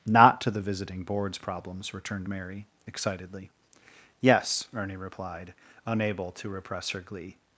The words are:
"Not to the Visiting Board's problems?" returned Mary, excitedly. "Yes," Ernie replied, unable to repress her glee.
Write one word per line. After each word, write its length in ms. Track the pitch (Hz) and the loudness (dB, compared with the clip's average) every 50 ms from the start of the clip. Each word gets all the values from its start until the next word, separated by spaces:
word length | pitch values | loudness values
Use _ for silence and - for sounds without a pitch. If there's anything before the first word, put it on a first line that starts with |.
| _ | _
"Not 360 | 113 110 117 117 127 120 - | 6 10 12 12 12 10 6
to 100 | - 123 | -2 -4
the 100 | 101 104 | -2 -2
Visiting 420 | 95 101 101 92 98 95 92 92 92 | -4 -4 -6 -6 -6 -10 -10 -10 -6
Board's 340 | - 101 101 101 98 92 | -4 -4 -4 -4 -4 -6
problems?" 560 | - - - 92 90 92 90 90 95 92 - - | -8 -8 -8 -8 -8 -10 -12 -12 -10 -10 -10 -12
returned 360 | 107 - - 104 98 92 | -10 -10 -8 -8 -8 -8
Mary, 400 | 98 101 95 92 90 95 101 104 _ _ _ _ | -8 -10 -10 -10 -12 -12 -14 -16 _ _ _ _
excitedly. 640 | - - - - 107 95 90 92 90 98 95 95 - _ _ _ _ - - - - - - - - _ _ | -14 -10 -4 -4 -4 -4 -4 -10 -12 -14 -14 -14 -16 _ _ _ _ -20 -20 -20 -20 -20 -20 -20 -20 _ _
"Yes," 440 | - 131 120 104 - - - - - - - | 6 6 6 6 4 -2 -6 -6 -6 -8 -8
Ernie 240 | 113 98 95 98 | -8 -8 -8 -8
replied, 560 | 92 92 92 - - 95 90 85 85 90 90 - _ - - - - _ | -10 -12 -12 -12 -10 -10 -10 -10 -12 -14 -16 -18 _ -20 -20 -20 -12 _
unable 460 | 113 113 110 107 107 101 87 92 90 - | -2 0 0 0 0 -2 -4 -6 -8 -8
to 160 | - - 107 | -10 -10 -8
repress 420 | 98 95 - - 98 90 - - | -10 -10 -10 -10 -10 -8 -8 -8
her 100 | - 95 | -8 -8
glee. 380 | 90 - 104 90 82 95 - _ _ _ _ | -10 -12 -12 -12 -12 -14 -16 _ _ _ _